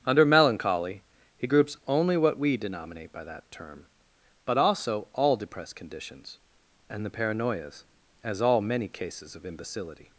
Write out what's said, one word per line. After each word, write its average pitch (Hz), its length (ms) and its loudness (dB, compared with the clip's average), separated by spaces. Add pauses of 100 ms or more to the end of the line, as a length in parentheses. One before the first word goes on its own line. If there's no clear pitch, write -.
Under 139 200 8
melancholy 104 760 4 (340)
he 127 100 -4
groups 147 300 4 (100)
only 170 300 2
what 156 220 2
we 139 180 2
denominate 85 560 -8
by 82 120 -12
that 80 280 -14
term, 76 340 -16 (600)
but 123 120 2
also 139 560 0
all 135 220 4
depressed 95 400 -10
conditions, 76 640 -16 (500)
and 107 160 -8
the 101 60 -6
paranoias, 110 760 -4 (400)
as 107 180 -4
all 120 180 6
many 110 280 -2
cases - 480 -10
of 87 100 -14
imbecility. 85 600 -10 (100)